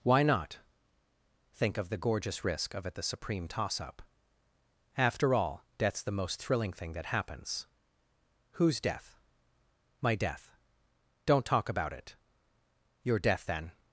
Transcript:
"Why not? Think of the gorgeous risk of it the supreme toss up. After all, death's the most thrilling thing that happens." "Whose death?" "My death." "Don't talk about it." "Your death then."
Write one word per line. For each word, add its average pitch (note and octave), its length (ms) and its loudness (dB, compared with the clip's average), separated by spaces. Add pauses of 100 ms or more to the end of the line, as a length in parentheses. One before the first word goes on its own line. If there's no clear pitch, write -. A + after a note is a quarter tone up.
"Why C3 200 6
not? C3 360 2 (920)
Think A2 240 0
of F#2 120 -4
the G#2 80 -2
gorgeous G#2+ 460 -2
risk - 300 -2
of F#2+ 140 -6
it F2 80 -8
the F2+ 80 -6
supreme F#2 440 -4
toss G2+ 320 -4
up. - 220 -10 (960)
After C3 380 2
all, F2 280 0 (140)
death's G#2 240 0
the - 100 -2
most G2 280 -2
thrilling A2+ 340 -2
thing E2 200 -10
that D#2+ 140 -8
happens." - 600 -6 (840)
"Whose E3 300 2
death?" - 360 -6 (840)
"My A#2 140 4
death." F2 380 -4 (720)
"Don't C#3 200 6
talk A#2+ 240 2
about E2 240 -2
it." - 220 -16 (880)
"Your A#2 160 2
death G2 280 2
then." E2 280 -4 (200)